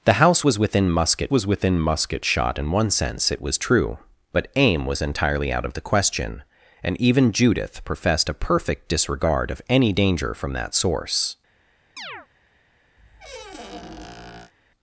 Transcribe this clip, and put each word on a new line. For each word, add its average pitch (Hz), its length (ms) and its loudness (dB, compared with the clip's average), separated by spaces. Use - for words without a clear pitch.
The 107 100 6
house 160 300 4
was 127 160 4
within 101 320 2
musket 82 440 0
was 120 160 2
within 95 340 2
musket 78 460 -2
shot 62 340 -2
in 73 140 -2
one 107 180 2
sense, - 400 -2
it - 100 -4
was 69 160 -4
true, 71 420 0
but - 240 0
aim 90 300 4
was 71 140 -2
entirely 73 520 -2
out 60 120 -2
of 64 100 -6
the - 60 -6
question, 62 640 -2
and - 180 -4
even 123 300 6
Judith 107 540 0
professed 80 440 0
a 85 60 -4
perfect - 540 -2
disregard 71 640 0
of - 160 -10
any 123 240 4
danger 85 420 0
from 69 200 -6
that 60 200 -6
source. - 600 -2